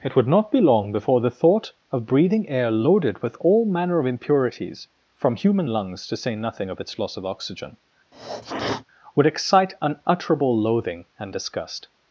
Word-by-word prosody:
It 135 -2 -5
would 130 -3 +4
not 210 +8 +3
be 275 - +4
long 105 -2 +4
before 115 +4 +1
the 125 - +1
thought 165 - +2 0.2
of 125 -4 -3
breathing 180 - +3
air 125 -4 0
loaded 150 - +2
with 120 0 -5
all 215 +7 +4
manner 175 -3 0
of 140 - -1
impurities 130 0 -2 0.3
from 120 - 0
human 200 -3 +1
lungs, 100 -5 -5
to - - -5
say 125 -4 -5
nothing 110 -3 -6
of 90 - -9
its - - -10
loss - - -5
of - - -9
oxygen, - - -9 1.4
would 145 +1 +5
excite 190 +4 +3
unutterable 150 -3 0
loathing 110 -6 -1 0.2
and - - -10
disgust. - - -8
135 Hz, 170 wpm, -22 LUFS, 115-175 Hz, 1.4 s, would